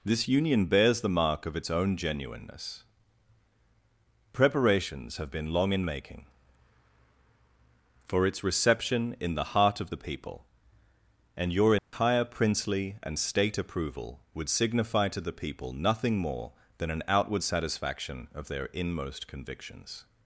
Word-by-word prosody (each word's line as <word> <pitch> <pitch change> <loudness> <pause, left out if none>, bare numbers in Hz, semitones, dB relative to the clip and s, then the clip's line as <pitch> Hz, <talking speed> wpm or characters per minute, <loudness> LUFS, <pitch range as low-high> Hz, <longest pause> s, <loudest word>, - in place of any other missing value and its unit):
This 115 +2 +1
union 135 -5 +4
bears 110 +7 +6
the 105 -5 0
mark 80 -2 +1
of 85 -1 -6
its 85 - -4
own 90 +4 +1
genuineness, 75 - -7 1.5
preparations 120 - +3
have 80 - -7
been 80 +2 -6
long 90 +3 +2
in 95 -1 0
making 70 -6 -8 1.8
for 90 0 +2
its 95 - -1
reception 115 +5 +3
in 85 -1 -3
the 75 - -4
heart 100 0 +5
of - - -7
the - - -6
people, - - -10 0.9
and 90 0 -2
your 105 +4 +6
entire 120 +4 +2
princely 105 -4 0
and 75 -1 -6
State 100 +5 +1
approval 80 -7 -6
would 80 -1 -7
signify 115 -1 +2
to - - -6
the - - -6
people 65 0 -8
nothing 110 - +1
more 75 -9 -5 0.3
than 80 -1 -3
an 80 0 -4
outward 100 +1 +2
satisfaction 80 -5 -3
of - - -11
their - - -5
inmost 85 -7 -5
convictions." 65 - -12
95 Hz, 135 wpm, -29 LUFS, 80-110 Hz, 1.8 s, bears